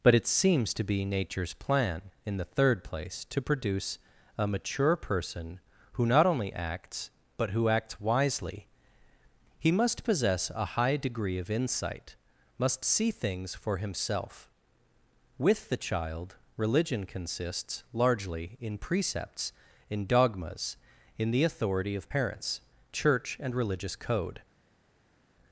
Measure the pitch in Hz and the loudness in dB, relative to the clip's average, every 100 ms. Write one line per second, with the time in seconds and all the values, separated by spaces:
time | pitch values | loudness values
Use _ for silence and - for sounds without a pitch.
0 | 127 117 - - 190 160 110 - 104 101 | 8 6 4 2 4 4 2 -2 0 0
1 | 98 98 95 - 87 - - 139 107 82 | 2 0 -2 -2 -4 -6 0 2 2 -2
2 | 95 _ - 98 87 - 135 104 - 80 | -8 _ -4 -4 -2 4 4 4 -2 -8
3 | 82 - - - 127 143 104 98 - - | -8 -10 -4 -4 -2 -2 0 -2 -4 -10
4 | _ _ _ - 104 101 - - 143 170 | _ _ _ -2 0 0 -4 0 2 2
5 | - 95 - 87 82 90 _ _ - - | 0 -2 -2 -8 -10 -12 _ _ -12 0
6 | 117 131 180 147 101 - 82 87 - - | 4 6 6 2 -2 -4 -4 -6 -8 -12
7 | - _ _ - 107 107 110 113 - - | -12 _ _ -4 -2 2 4 2 0 -6
8 | 104 123 143 - 85 98 - _ _ _ | 0 2 2 0 -6 -10 -16 _ _ _
9 | - _ _ _ _ _ 160 185 240 - | -20 _ _ _ _ _ 2 4 2 0
10 | - 175 113 92 - 110 98 - 123 143 | 0 2 2 2 -2 -4 -4 0 0 0
11 | 127 117 101 92 90 110 127 - 85 - | -2 -2 -2 -2 -2 -2 0 -2 -4 -6
12 | - - _ _ _ - 127 - - - | -14 -20 _ _ _ -2 0 0 0 2
13 | 226 - 104 92 92 - - 95 104 92 | 0 0 -4 -2 -6 -6 -2 -2 -2 -4
14 | - 101 - - - _ _ _ _ _ | -2 -2 -4 -14 -20 _ _ _ _ _
15 | _ _ _ - 147 214 - 127 - 90 | _ _ _ 0 2 2 0 -4 -2 -2
16 | 80 80 90 - _ - 110 131 165 110 | -2 -6 -8 -14 _ -2 2 2 2 -4
17 | 95 95 87 - 87 - - - - 113 | -4 -8 -8 -6 -6 -6 -8 -10 -8 2
18 | 127 117 98 82 85 113 113 104 - 185 | 2 2 -2 -6 -6 -8 -8 -8 -2 -2
19 | 185 - - - - _ - _ _ 104 | 0 -4 -6 -8 -8 _ -20 _ _ -4
20 | 98 123 127 95 85 92 - - - - | 4 6 6 2 -8 -8 -10 -10 -20 -20
21 | - - 113 123 160 - 104 95 98 101 | -20 -4 0 2 2 0 0 0 0 -4
22 | - 143 110 - - - _ _ _ - | -4 -2 -2 -4 -8 -8 _ _ _ 0
23 | 151 127 - - 135 123 110 95 98 - | 2 2 -2 -6 -4 -2 -2 -2 -6 -8
24 | - 113 87 - - _ _ _ _ _ | -2 -2 -2 -8 -20 _ _ _ _ _
25 | _ _ _ _ _ | _ _ _ _ _